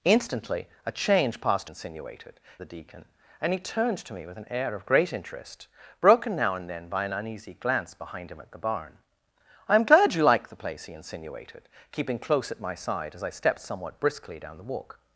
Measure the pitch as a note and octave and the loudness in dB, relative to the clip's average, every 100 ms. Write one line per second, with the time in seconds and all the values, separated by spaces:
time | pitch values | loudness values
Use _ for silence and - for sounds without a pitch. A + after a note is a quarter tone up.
0 | E3+ A3+ - A#2 - F2 - _ - - | 6 4 4 -6 -4 -6 -6 _ -10 -4
1 | - G3 C3 - B2 G2 - - F2+ D#2 | 2 4 4 0 0 0 -2 -12 -10 -10
2 | C2 A1+ - _ - - F#2 E2+ D#2 E2+ | -12 -14 -18 _ -20 -16 -12 -12 -14 -20
3 | - _ _ - D#3 F3+ F#3 - A#3+ B3 | -20 _ _ -6 -4 -2 -4 -2 0 -2
4 | - G2 E2 F#2+ G#2+ B2 C3 G2+ - C3+ | -6 -10 -10 -12 -6 -4 -4 -6 4 4
5 | F3 A2 - C2+ - - - _ - _ | 4 -4 -8 -14 -14 -20 -20 _ -20 _
6 | F3+ A#3 A#3 E3+ G#2+ F#2 F2 F2 E2+ F#2+ | 8 8 6 0 2 0 -6 -10 -4 -2
7 | G2 G2 A2+ G#2+ G2 E2+ B2 B2+ F2 - | -2 -2 -4 -8 -12 -6 -2 -2 -4 -14
8 | E2 F#2+ F2 D#2 - F2+ A2 G#2 D#2 - | -12 -12 -12 -14 -16 -6 -4 -4 -8 -18
9 | _ _ _ _ _ - - G#3+ A3 D#4+ | _ _ _ _ _ -20 2 2 8 8
10 | C#4+ E3+ D3+ A#2 - - F#2 D#2 - E2 | 8 6 6 6 2 -8 -8 -8 -12 -14
11 | D#2+ E2+ D#2 C#2 - - _ - _ - | -12 -10 -10 -12 -14 -20 _ -20 _ -6
12 | C#3 A#2+ - D3 - - F#2 F2+ - F#2+ | -4 -4 0 0 0 -8 -6 -6 -4 -4
13 | D#2 F2 F#2 - C3+ - - G2 E2+ - | -6 -6 -8 0 0 0 -6 -8 -8 -2
14 | C#3+ - - E2 D2+ D#2+ G#2+ C3 - - | -2 -2 -14 -12 -12 -14 -10 -10 -10 -20
15 | _ | _